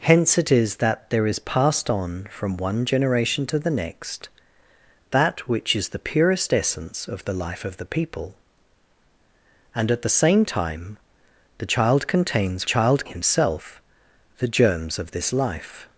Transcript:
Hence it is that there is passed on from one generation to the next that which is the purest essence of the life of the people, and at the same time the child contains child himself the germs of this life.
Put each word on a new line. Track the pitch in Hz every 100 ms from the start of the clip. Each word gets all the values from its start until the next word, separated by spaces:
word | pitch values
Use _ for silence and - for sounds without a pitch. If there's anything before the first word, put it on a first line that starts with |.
Hence | - 165 160 -
it | 156
is | 127 110 -
that | 113 107 _
there | 117 107
is | 104
passed | - 131 143 147 -
on | 104 90 90 98
from | - 101 92
one | 92 110
generation | 123 131 135 123 117 - 135
to | 151
the | 165
next | 135 82 - - - - _ _ _ _ _ _ _ _
that | 135 165 - -
which | 113 -
is | 107 -
the | - -
purest | 151 170 185 -
essence | 120 - - 82 - -
of | 98
the | -
life | 95 87 92
of | 98
the | 90
people, | - 156 165 - 87 - _ _ _ _ _ _ _ _ _ _ _ _ _
and | 120 110
at | 120
the | 110
same | - 156 202
time | 214 104 85 80 90 107 _ _ _ _ _ -
the | -
child | - 117 139 -
contains | 180 180 117 95 92
child | - 120 113 139
himself | - 87 - - 131 78 - - _ _ _ _ _ _
the | 120
germs | - 113 82 80 -
of | 82
this | 87 -
life. | 127 127 76 - - -